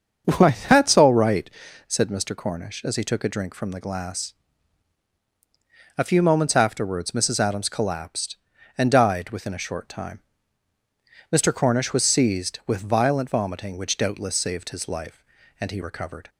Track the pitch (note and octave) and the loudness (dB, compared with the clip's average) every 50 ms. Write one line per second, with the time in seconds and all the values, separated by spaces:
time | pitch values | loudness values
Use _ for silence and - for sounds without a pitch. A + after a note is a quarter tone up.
0 | _ _ _ _ _ - - - F#3+ D#3 A#2 - - - B3+ C#4+ C#4 - - F#3 | _ _ _ _ _ -2 6 6 6 6 6 2 2 4 6 6 6 6 6 8
1 | D3+ C3+ B2 A#2 A2 A2+ G#2+ E2+ - - - - - - - - _ _ - - | 8 8 8 4 4 4 2 0 -2 -8 -20 -20 -20 -20 -20 -20 _ _ -2 -2
2 | A2+ G2 G2+ F#2+ - - G#2 - - G2 E2+ E2+ F2+ G2 - - - - B2 - | -2 -2 -2 -6 -6 -6 -8 -6 -6 -6 -6 -6 -10 -12 -14 -8 -6 -6 -4 -4
3 | G#2 - A#2+ A2 - G#2+ - G#2+ F#2+ F2 - - A2+ G2 F#2 F#2 - G2 F#2+ F#2 | -4 -4 -4 -4 -4 -4 -4 -4 -8 -8 -8 -10 -10 -8 -8 -8 -8 -8 -6 -6
4 | F2+ F2+ F#2+ - - - _ _ _ _ _ _ _ _ _ _ _ _ _ _ | -8 -8 -8 -10 -10 -10 _ _ _ _ _ _ _ _ _ _ _ _ _ _
5 | _ _ _ _ _ _ _ _ _ _ _ _ _ _ _ - - _ _ - | _ _ _ _ _ _ _ _ _ _ _ _ _ _ _ -20 -20 _ _ -4
6 | C3+ - F#3 F3 F3 E3+ D#3 D#3 D#3 C#3 - C3 A2+ A2 - - A2 F#2+ F#2+ F2 | -2 2 2 4 4 4 4 4 2 2 4 4 4 4 2 -4 -6 -4 -4 -6
7 | E2+ - - A#2+ - - A#2+ - A2 G2+ G2+ G#2 G2+ - - - A2 G2 E2+ D#2+ | -6 -4 -2 -2 -2 -2 0 0 0 0 0 -4 -6 -6 -4 -2 -2 -2 -2 -6
8 | D#2+ - _ - - - - _ _ _ _ _ - _ _ - B2+ B2 C3 C3 | -8 -10 _ -10 -10 -10 -12 _ _ _ _ _ -20 _ _ -2 0 4 6 6
9 | A#2 G#2+ F#2 F2+ F2+ - A2 G2 - G#2 F#2 F2 - - F#2 F2 - _ - - | 6 6 2 -2 -6 -8 -10 -10 -8 -8 -8 -8 -8 -8 -8 -10 -10 _ -12 -10
10 | F#2 F2+ F#2 F2+ _ _ _ _ _ _ _ _ _ _ _ _ _ _ _ _ | -10 -10 -12 -16 _ _ _ _ _ _ _ _ _ _ _ _ _ _ _ _
11 | _ _ _ - _ _ - D#3 - E3+ - - D3 B2+ A#2 B2 B2+ - - C3 | _ _ _ -20 _ _ 0 2 2 2 0 2 2 2 2 2 0 0 -2 0
12 | - - - D3 C3 A2 G2 F2+ F2+ - - - _ - A2+ F#2+ G2+ G2+ A2+ A2 | 2 2 4 4 4 2 2 -2 -4 -8 -12 -10 _ -4 -4 -4 -2 0 2 2
13 | A#2+ C3+ C#3+ C#3 B2+ - - A#2 G2+ F#2+ F2+ F2 - G2+ F2+ F2+ F#2+ - - - | 4 2 2 0 -2 -2 -2 -2 -2 -2 -6 -8 -10 -12 -10 -10 -6 -6 -2 -2
14 | G#2+ G2 G#2 - G2+ F#2+ - - - F#2 F2+ E2+ - - - F2+ - - F2 D#2+ | -2 -2 -2 -6 -8 -6 -4 -4 -4 -4 -6 -6 -8 -10 -10 -10 -8 -8 -8 -8
15 | D#2+ - _ _ _ _ _ _ _ _ _ _ G#2+ G2 G#2 G2 D#2 E2 - - | -8 -12 _ _ _ _ _ _ _ _ _ _ -8 -6 -6 -8 -8 -10 -10 -10
16 | F#2 E2 - D#2+ - - _ | -10 -10 -10 -16 -18 -20 _